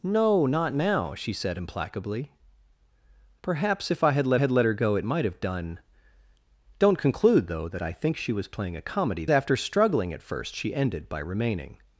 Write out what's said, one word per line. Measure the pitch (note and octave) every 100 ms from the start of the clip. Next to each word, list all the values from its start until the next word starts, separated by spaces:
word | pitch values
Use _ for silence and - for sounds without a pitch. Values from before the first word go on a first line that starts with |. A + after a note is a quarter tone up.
"No, | F#3 G#3+ A3 G3+
not | C3+ D3+ D#3+
now," | C#3 F#3 F#3 E2+
she | - -
said | G2 F#2+ F2
implacably. | E2+ F#2 D#2+ G#2 G#2 A2 C#3+ _ - _ _ _ _ _ _ - - _
"Perhaps | - D#3 G#3 G3 -
if | E3+
I | D#3
had | C#3+
let | C3 B2+
had | C#3
let | B2+
her | A2+
go | G#2+ A2+
it | G2+
might | G2+ E3
have | A#2 -
done... | F#2+ F2+ E2+ E2+ _ _ _ _ _ _ _ _ _ -
Don't | G3+ F#3
conclude, | C#3+ - G#3+ G#3 F#2
though, | E2 E2+
that | F2
I | E2
think | - D#3 D#3
she | -
was | G#2 F#2
playing | - F#2+ E2
a |
comedy | - - D#3 E2+ D#2+
after | C#3 C3+ C3
struggling | - G3 A3 C#3+ F2+
at | D2
first | - C2 A1+
she | - A2
ended | - C3+ E2 -
by | D2+
remaining. | D2+ G2 A#2 F#2+ C2+ - _